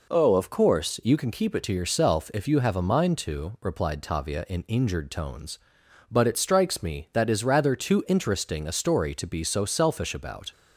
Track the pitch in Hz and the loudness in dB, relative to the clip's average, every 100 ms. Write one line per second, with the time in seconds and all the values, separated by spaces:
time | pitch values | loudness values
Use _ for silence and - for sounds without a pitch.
0 | _ 170 143 95 - - 214 85 - - | _ 4 6 6 2 2 4 4 0 -4
1 | 110 151 123 - 220 101 - 92 87 - | 0 2 0 -2 -2 -2 -2 -2 -2 2
2 | 156 80 - 104 131 147 120 92 90 127 | 2 2 -2 -6 0 2 2 0 2 2
3 | 180 165 - 73 78 113 95 - 85 76 | 2 0 -4 -6 -6 -6 -8 -2 -4 -4
4 | - 78 71 73 - 87 - 113 123 90 | -4 -4 -2 -6 -4 -6 -2 0 0 -2
5 | 69 - 73 - - - _ _ _ - | -4 -6 -8 -8 -14 -16 _ _ _ -20
6 | _ 120 117 - - 190 185 - 85 71 | _ 2 2 2 2 2 2 -2 -4 -6
7 | - 113 113 104 123 143 143 127 - 196 | -4 0 2 0 2 2 2 0 0 0
8 | - 190 - 98 - 80 76 - - 151 | 2 0 2 -2 -4 -6 -4 -4 0 0
9 | 78 69 85 82 80 104 101 - 160 - | 0 -4 -6 -4 -2 -2 -2 0 0 0
10 | - 87 - 98 - _ _ | -6 -6 -10 -12 -16 _ _